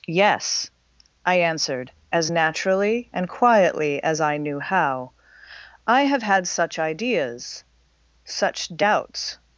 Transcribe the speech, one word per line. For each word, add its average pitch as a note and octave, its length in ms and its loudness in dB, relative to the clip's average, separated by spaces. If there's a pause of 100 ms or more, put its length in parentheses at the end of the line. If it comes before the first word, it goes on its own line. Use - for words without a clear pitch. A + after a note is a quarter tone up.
"Yes," F3 640 0 (560)
I F3+ 80 2
answered, D#3 560 -2 (200)
as E3 200 0
naturally F#3+ 840 0
and F#3 160 -4
quietly E3+ 760 2
as D#3+ 200 0
I D3+ 160 0
knew D3 240 -4
how; C#3 500 -2 (760)
"I B3+ 180 4
have C#4 200 2
had G3 240 2
such E3+ 320 -2
ideas D#3+ 840 -4 (580)
such - 540 -4
doubts." - 600 -2 (180)